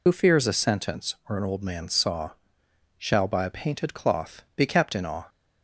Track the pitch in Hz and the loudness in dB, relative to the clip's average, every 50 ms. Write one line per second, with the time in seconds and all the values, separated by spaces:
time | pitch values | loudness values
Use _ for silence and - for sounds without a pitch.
0 | _ 180 170 - - 185 170 151 123 117 95 - - 113 104 101 - - 80 92 | _ 2 2 6 4 6 6 6 4 2 0 2 0 0 0 0 -2 -6 -6 -6
1 | - - - _ _ - 107 95 101 95 95 95 101 92 90 85 82 - - - | -8 -10 -10 _ _ -6 -4 -4 -2 -2 -4 -4 -4 -6 -6 -6 -6 -4 -2 0
2 | - 104 87 80 78 - - _ _ _ _ _ _ _ _ _ _ _ _ _ | 0 0 -2 -4 -6 -8 -10 _ _ _ _ _ _ _ _ _ _ _ _ _
3 | - - 123 104 98 95 - 92 92 92 - - - 151 143 - - 151 - - | -2 2 2 2 4 2 0 -2 -2 -2 -6 -6 -6 -6 -4 -4 -6 -8 -8 -2
4 | - 123 92 80 80 - - - _ _ _ - 143 - - 175 151 - - 101 | 0 0 0 0 -4 -8 -14 -20 _ _ _ 0 0 2 4 2 2 2 -4 -6
5 | 90 80 78 85 - - _ _ _ _ _ _ | -4 -4 -6 -8 -10 -14 _ _ _ _ _ _